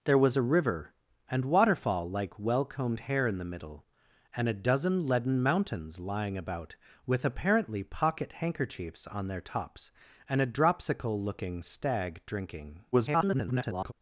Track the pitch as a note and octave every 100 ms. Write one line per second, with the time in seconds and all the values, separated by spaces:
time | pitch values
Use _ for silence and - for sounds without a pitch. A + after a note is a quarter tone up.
0 | - C#3 C3+ C3 A#2+ E3+ C#3 E2 D2+ _
1 | _ _ _ C3 C3 F3 A3+ E3+ - F2+
2 | F2 G2+ G2 - G#2+ B2 C#3 - B2 A2+
3 | - C#3 B2 F#2+ F2 F2 D#2 D2+ _ _
4 | _ _ _ - A#2 G#2 G#2+ C3+ F3 F#3
5 | D3 B2 B2 C3 B2+ F3 G3 G2 D#2 E2+
6 | F2+ G2+ G#2 G2 F2 F2 D#2+ - - -
7 | - B2+ C#3 B2+ F3+ A3 E3 G#2+ F#2+ -
8 | D#3+ - - - E3 - C3+ - E2+ -
9 | - G2+ F#2+ F#2 - A2+ E2+ - - _
10 | - - - C3+ C3 A#2 D#3+ E3+ - C3
11 | A#2 G#2 G2+ G2 F#2 F2 - - C#3+ A#2
12 | F2+ D#2+ - G#2 F#2 D#2+ D2 D#2 _ B2
13 | A2+ E3 G3 - A2 B2+ A#2+ F#2 - -